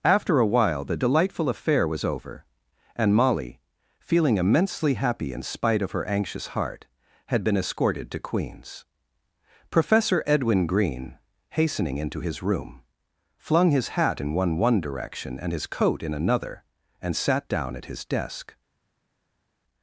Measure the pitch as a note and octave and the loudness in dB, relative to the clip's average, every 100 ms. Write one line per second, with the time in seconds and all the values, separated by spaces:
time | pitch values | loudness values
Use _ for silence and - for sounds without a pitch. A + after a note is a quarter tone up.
0 | D3 G3+ - D3 G#2+ A#2+ G#2 D2 D2+ E2 | 4 2 4 2 4 4 2 0 -4 -2
1 | B2 D3 F#3+ - D3+ - - C#3+ E2 D#2 | 2 2 0 -2 -2 -2 0 2 2 0
2 | F#2 C#2 C2+ A#1+ _ _ _ _ _ - | -2 -4 -8 -16 _ _ _ _ _ -2
3 | G#2+ G#2+ C3 F2 B1 B1+ _ _ _ _ | 2 4 4 0 -4 -12 _ _ _ _
4 | - E3+ D#3 G2+ F2+ C#3 F#3+ - D3+ A2 | 0 2 4 4 4 4 2 -2 -2 0
5 | B2 A#2 C#2+ B1 B1+ - A#2 A2 G2 F#2 | -2 -2 -6 -6 -8 -2 0 0 -2 -4
6 | - G2+ G2+ - - A2+ D2 G#1 - _ | -2 -2 -2 -6 -8 -6 -6 -8 -20 _
7 | _ _ _ A#2+ G2 G2+ - - A#2+ E2 | _ _ _ 0 2 0 -2 0 -2 -2
8 | B1+ E2 - G#2+ C#2 G1+ - - _ _ | -6 -8 -4 -4 -4 -10 -18 -20 _ _
9 | _ _ _ _ _ _ _ E3+ - A3 | _ _ _ _ _ _ _ 0 4 2
10 | - F3 - D3 A#2 G2 E2+ F#2+ F#2 B1+ | 4 0 2 2 4 2 4 2 0 -2
11 | C2 - _ _ _ - D#3+ - D#2 C#2 | -10 -14 _ _ _ -2 0 0 -2 -2
12 | D2+ D#2 F2 D#2 F#2+ E2 A1+ A#1 _ _ | -2 -2 -4 -4 -2 -2 -4 -16 _ _
13 | _ _ _ _ - D#3 F3+ C#3+ - - | _ _ _ _ 0 4 6 4 0 0
14 | D3 D#2 D2 E2 F#2 D#2+ A#2 A2 D2 C2 | 0 0 -2 0 0 2 2 2 0 -6
15 | G#1+ - C#2 C2 F2 E2 - - G3+ E2+ | -8 -10 -10 -6 -4 -4 -6 0 0 0
16 | D#2+ D2+ F2 B2 A1 - _ _ _ _ | -4 -2 0 0 -2 -12 _ _ _ _
17 | F2+ E2 - C3+ _ F2+ C2 B1+ - - | -4 -2 0 -2 _ -4 -4 -8 -10 -12
18 | - A#2+ C2+ - - _ _ _ _ _ | -4 -4 -4 -10 -16 _ _ _ _ _
19 | _ _ _ _ _ _ _ _ | _ _ _ _ _ _ _ _